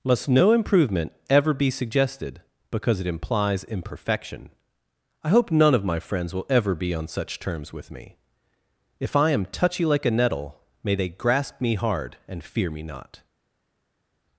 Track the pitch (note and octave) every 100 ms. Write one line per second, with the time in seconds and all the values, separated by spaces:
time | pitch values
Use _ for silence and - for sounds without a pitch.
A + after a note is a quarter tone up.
0 | C3 B2 - B2+ F#3+ A#3 G#3+ F#3+ C3+ F#2
1 | D#2+ _ - C#3+ D3+ C#3 C#3 - A#2 C3+
2 | C3+ - C#2+ C2 _ _ _ A2 - G2
3 | F2 E2 - A2 G2+ G2 - G2+ E2 D2+
4 | - G#2+ - A1+ D2+ _ _ _ _ _
5 | _ _ D#3 A3 A3+ D#3 D3+ B2 F#2+ E2+
6 | - F#2+ F2 F#2 - B2+ G2+ E2 F2+ E2
7 | D#2+ - E2 - - E2 D2 D#2 D2 C#2
8 | A#1+ _ _ _ _ _ _ _ _ _
9 | C3 C#3+ D#3+ C3 F#2+ - F3+ - D#3+ D3
10 | B2+ A2+ B2 C#2+ C#2+ - _ _ G#2+ G2
11 | F#2 E2+ A#2+ C3 C#3 _ A#2+ G#2+ A2+ F2
12 | B1+ - - F2+ - A#2 F2+ D#2 D#2 C#2
13 | - - _ _ _ _ _ _ _ _
14 | _ _ _